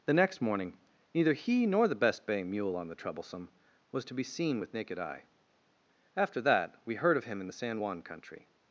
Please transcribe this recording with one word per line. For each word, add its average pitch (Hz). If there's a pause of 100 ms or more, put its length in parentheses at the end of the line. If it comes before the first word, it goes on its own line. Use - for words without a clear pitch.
The 147
next 185
morning 98 (360)
neither 160
he 240
nor 214
the 156
best 107
bay 101
mule 95
on 87
the 82
Troublesome 87 (420)
was 131
to 123
be 127
seen 147
with -
naked 101
eye. 73 (920)
After 190
that 113 (100)
we 113
heard 147
of 117
him 101
in 92
the 87
San 113
Juan 95
country. - (240)